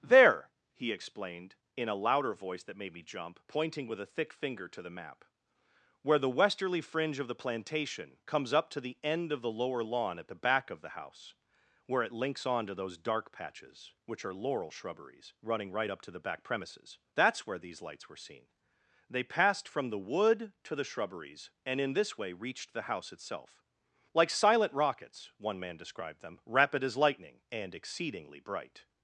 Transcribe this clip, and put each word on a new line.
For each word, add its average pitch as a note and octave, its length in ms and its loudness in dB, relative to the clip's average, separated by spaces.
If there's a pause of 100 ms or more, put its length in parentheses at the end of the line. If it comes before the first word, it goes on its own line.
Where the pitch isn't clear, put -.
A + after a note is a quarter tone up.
There," F3 500 10 (220)
he A#2+ 180 -4
explained, F#2 640 -8 (220)
in A#2+ 100 -2
a G#2+ 80 0
louder A#2+ 380 2
voice F#2 300 -6
that G2 140 -14
made G2 160 -8
me E2+ 100 -16
jump, F2 440 -10
pointing D#3 400 -4
with C#3 120 -4
a G2+ 60 -6
thick - 280 -4
finger A2 340 -6
to F#2+ 140 -12
the F2 80 -10
map, E2+ 340 -12 (760)
"where D3 180 6
the C3+ 100 2
westerly F3+ 520 2
fringe D#3 380 -2
of C3+ 80 -4
the A#2 80 -6
plantation A#2 920 -6
comes C#3+ 260 0
up D3 200 2
to D3 100 -6
the B2+ 220 -10
end D#3+ 280 -2
of C3 120 -4
the A#2+ 80 0
lower A#2+ 320 -2
lawn A2 340 -2
at E2+ 100 -12
the - 80 -12
back B2+ 360 2
of D#2+ 100 -10
the D#2+ 80 -12
house, - 460 -14 (500)
where B2 160 2
it A#2 100 -2
links C#3 360 -4
on A#2+ 180 2
to G2 80 -6
those F#2 240 -6
dark A2 340 -2
patches, - 600 -14 (120)
which A2+ 200 -8
are F#2+ 80 -4
laurel G2 380 -2
shrubberies, D#2+ 600 -12 (100)
running G#2+ 280 -2
right G#2 200 -2
up F#2+ 100 -4
to - 120 -14
the F2 80 -10
back E2 240 -6
premises, - 540 -8 (160)
that's G3+ 320 4
where F#2+ 140 -4
these F2 220 -12
lights D2+ 260 -12
were D#2+ 100 -18
seen. C2 300 -18 (640)
They B2+ 140 -2
passed F#3+ 440 2
from C3+ 220 -2
the G#2+ 100 -2
wood G3+ 540 2 (100)
to - 120 -6
the C#3 100 -4
shrubberies, F2 640 -6 (160)
and C3 160 0
in C3+ 100 0
this G3+ 260 0
way G2 140 -4
reached G#2 400 -8
the A2+ 120 -6
house G2+ 280 -4
itself. - 500 -12 (520)
Like E3 160 6
silent G#3+ 420 6
rockets, - 680 -2
one G2+ 220 -2
man F2+ 160 -6
described D#2+ 460 -10
them, E2+ 240 -14
rapid C3 400 4
as A#2 100 -4
lightning B2 460 2 (100)
and G2 240 -6
exceedingly E2+ 640 -8
bright." E2 460 -8 (180)